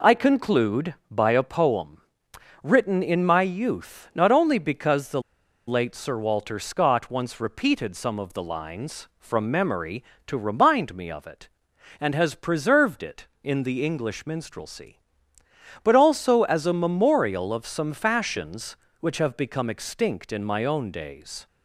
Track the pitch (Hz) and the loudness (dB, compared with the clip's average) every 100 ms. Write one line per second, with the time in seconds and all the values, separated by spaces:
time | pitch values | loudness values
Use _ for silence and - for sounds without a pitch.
0 | 202 240 277 277 - 160 110 110 165 - | 6 6 4 2 2 2 2 0 -4 -12
1 | _ 107 110 123 131 - 160 104 76 76 | _ 2 4 4 2 0 2 2 -4 -16
2 | _ _ _ - - - 139 247 196 185 | _ _ _ -20 -20 -14 2 4 4 -2
3 | 175 170 180 175 190 180 240 98 - - | 0 0 4 2 2 -2 -4 -4 -10 -20
4 | - - 190 277 330 247 156 143 151 143 | -12 2 4 6 4 0 0 -2 0 0
5 | 139 139 - _ _ _ - 120 120 - | 0 -6 -6 _ _ _ -2 -2 -2 -4
6 | - 117 110 104 - 107 - - 165 120 | -6 -4 -2 -2 -4 -10 -8 0 2 2
7 | - 127 123 - 110 - 277 285 110 90 | 0 -6 -6 -6 -8 -2 -2 0 -4 -6
8 | 127 104 95 - 85 82 78 87 151 - | -6 -6 -6 -8 -6 -8 -8 -10 -12 -12
9 | - _ - 113 107 156 190 92 80 113 | -18 _ -2 0 2 0 0 -2 -6 -10
10 | _ _ - 135 104 110 294 285 156 92 | _ _ -8 -4 -4 4 4 4 -4 -8
11 | 85 76 80 - - _ _ _ - - | -10 -10 -14 -20 -20 _ _ _ -20 -6
12 | 147 143 170 - - 165 156 285 269 135 | -4 0 0 0 -4 -2 4 4 4 -2
13 | 78 - - _ 139 139 131 127 151 156 | -14 -14 -20 _ -4 -2 -2 -2 -2 -2
14 | 113 - - 160 - - 80 - - _ | -6 -6 -8 -10 -10 -14 -14 -16 -18 _
15 | _ _ _ _ _ _ - - 214 240 | _ _ _ _ _ _ -20 -2 4 8
16 | 311 294 - 240 214 156 160 175 170 175 | 6 4 2 4 4 0 0 0 0 2
17 | 247 294 117 92 92 113 - - 151 147 | 2 2 0 -2 -4 -4 -6 -6 -6 -2
18 | 220 233 208 - 78 85 - - _ _ | -2 -2 -4 -6 -8 -12 -14 -16 _ _
19 | 170 143 151 - 131 135 117 107 - - | -6 -2 -2 -2 -6 -4 -6 -6 -12 -4
20 | 226 98 - 107 104 104 123 151 110 87 | -4 -4 -8 -6 -4 -2 -2 -2 -4 -8
21 | 73 71 - - - _ | -12 -14 -16 -18 -18 _